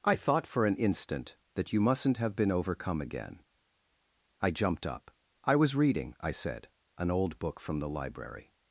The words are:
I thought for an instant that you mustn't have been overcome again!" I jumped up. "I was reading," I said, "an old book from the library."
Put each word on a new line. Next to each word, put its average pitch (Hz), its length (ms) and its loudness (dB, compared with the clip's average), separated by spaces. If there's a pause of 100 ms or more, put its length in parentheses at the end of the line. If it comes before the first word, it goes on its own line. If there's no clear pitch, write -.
I 202 120 4
thought 151 320 0
for 117 180 2
an 101 120 4
instant 82 600 -2 (180)
that - 160 -2
you 107 80 2
mustn't 127 380 2
have 110 180 -2
been 101 160 2
overcome 90 500 -2
again!" 57 420 -10 (960)
I 95 100 2
jumped 87 340 0
up. 64 260 -8 (320)
"I 135 120 4
was 147 200 4
reading," 110 440 2
I 80 120 -4
said, 58 380 -6 (280)
"an 87 140 0
old 90 280 0
book 80 200 -6
from 78 200 -4
the 73 100 -4
library." 65 640 -10 (180)